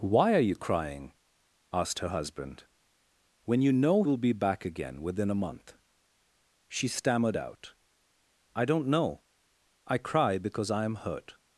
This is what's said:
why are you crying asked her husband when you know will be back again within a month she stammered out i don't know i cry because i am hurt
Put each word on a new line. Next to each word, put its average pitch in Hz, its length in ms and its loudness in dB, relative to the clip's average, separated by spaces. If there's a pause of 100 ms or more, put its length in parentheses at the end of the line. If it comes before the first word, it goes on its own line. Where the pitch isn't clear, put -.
why 127 320 4
are 190 60 6
you 101 160 4
crying 73 580 -4 (580)
asked 87 280 -2
her 92 80 -4
husband 73 560 -6 (840)
when 120 160 2
you 139 100 4
know 151 320 4
will 143 160 2
be 120 140 2
back 98 300 0
again 73 380 -8
within 92 300 -2
a 101 40 0
month 101 380 -6 (960)
she - 200 -6
stammered 117 480 0
out 64 380 -8 (840)
i 120 120 0
don't 156 200 0
know 135 360 0 (640)
i 131 100 -2
cry 123 400 0
because 101 320 -4
i 107 160 0
am 110 120 -4
hurt - 420 -8 (180)